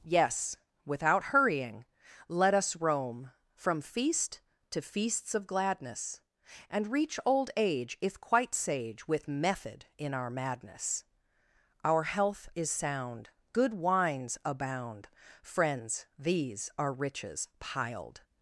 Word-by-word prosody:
Yes, - - +3 0.3
without 155 +6 +4
hurrying, 130 - +4 0.4
let 190 +3 +5
us 195 -1 +4
roam 135 -6 -1 0.2
From 170 -4 0
feast 260 - 0 0.3
to - - -2
feasts 220 +2 -1
of 210 -2 0
gladness; 190 0 -2 0.5
And 210 +1 -1
reach 290 +6 0
old 270 +1 +4
age, 150 - +1
if 195 0 -2
quite 235 +1 +3
sage, 115 -6 -2
With 155 -1 0
method 165 +6 -1
in 145 -3 -4
our 125 -2 -3
madness! 130 -1 -3 0.8
Our 160 +1 +5
health 200 +3 0
is 165 -3 -1
sound, 130 -7 -2 0.2
good 240 0 +3
wines 170 - +2
abound; 125 -6 -5 0.3
Friends, 135 -10 0
these 145 - -1
are 140 -2 0
riches 140 +1 -4
piled. - - -5
155 Hz, 115 wpm, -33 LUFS, 130-195 Hz, 0.8 s, let